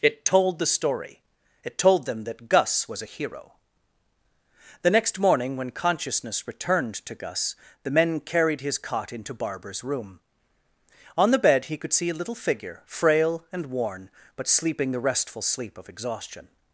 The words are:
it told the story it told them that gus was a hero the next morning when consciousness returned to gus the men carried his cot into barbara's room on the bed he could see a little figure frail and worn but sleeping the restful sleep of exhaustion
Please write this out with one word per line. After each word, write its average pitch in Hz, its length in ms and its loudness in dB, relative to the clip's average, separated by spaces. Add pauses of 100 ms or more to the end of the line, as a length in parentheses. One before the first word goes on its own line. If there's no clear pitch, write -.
it 147 240 0
told 185 320 4
the 165 80 -2
story 127 560 -2 (420)
it - 140 -10
told 185 300 4
them 110 160 -6
that 113 260 -10
gus - 400 2
was 107 140 -8
a 107 100 -12
hero 92 440 -10 (1300)
the 175 80 6
next 214 300 2
morning 135 380 2
when 127 140 -6
consciousness - 760 -4
returned 131 460 -2
to - 220 -10
gus - 400 -6 (280)
the 135 60 -4
men 160 320 2
carried 160 400 0
his 139 160 -4
cot 110 340 -6
into 117 220 -10
barbara's 98 500 -6
room 113 380 -6 (960)
on 208 140 6
the 254 120 2
bed 139 220 6
he 156 100 -6
could 147 160 -4
see 175 160 2
a 170 60 -2
little 175 220 -6
figure 104 500 -4
frail 160 680 4
and 175 140 -6
worn 107 440 -4 (280)
but 127 100 -4
sleeping 151 440 2
the 123 120 -4
restful 123 380 -2
sleep - 360 -4
of 95 120 -16
exhaustion 104 580 -10 (260)